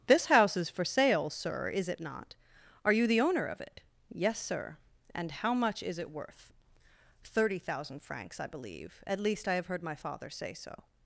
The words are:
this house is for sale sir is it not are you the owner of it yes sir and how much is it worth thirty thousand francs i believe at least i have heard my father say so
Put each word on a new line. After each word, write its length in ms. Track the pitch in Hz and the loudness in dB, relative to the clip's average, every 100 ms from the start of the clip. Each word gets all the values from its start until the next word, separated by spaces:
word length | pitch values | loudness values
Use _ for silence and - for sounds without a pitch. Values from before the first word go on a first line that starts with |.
| - | 8
this 180 | 311 | 6
house 320 | - 277 202 185 | 8 8 8 4
is 120 | 165 | -4
for 140 | - | -4
sale 460 | 175 - 269 175 151 | 0 4 4 4 0
sir 400 | - 165 135 - | -4 -6 -4 -2
is 180 | 196 180 | -2 -4
it 120 | 175 | -6
not 360 | 156 131 - - _ - - - | -8 -10 -14 -20 _ -20 -20 -4
are 80 | 208 | 2
you 160 | 214 233 | 4 6
the 140 | 226 | 6
owner 240 | 294 349 | 4 2
of 160 | 151 87 | -2 -6
it 200 | - - _ _ _ | -12 -16 _ _ _
yes 300 | - 190 220 | -2 0 0
sir 380 | - 165 - 156 - _ _ | -6 -6 -6 -14 -20 _ _
and 180 | - 170 | -8 -6
how 220 | 143 226 | -2 0
much 300 | 247 226 - | 2 0 -2
is 160 | 175 170 | -6 -6
it 100 | 165 | -8
worth 420 | 151 - - - - _ - - _ - _ | -10 -12 -14 -20 -20 _ -20 -20 _ -20 _
thirty 360 | - - 220 185 | -4 0 2 0
thousand 420 | - 143 147 139 | -4 -6 -8 -12
francs 380 | - 131 98 - | -10 -10 -10 -10
i 80 | 143 | -10
believe 560 | 151 117 78 76 - | -8 -12 -12 -14 -14
at 140 | - 196 | -6 -2
least 280 | 208 214 202 | 0 0 -2
i 80 | |
have 120 | 180 175 | -2 -2
heard 160 | 180 | -6
my 120 | 165 | -6
father 340 | 147 151 - 156 | -8 -8 -8 -10
say 240 | - - | -10 -10
so 300 | - - - _ _ | -10 -14 -16 _ _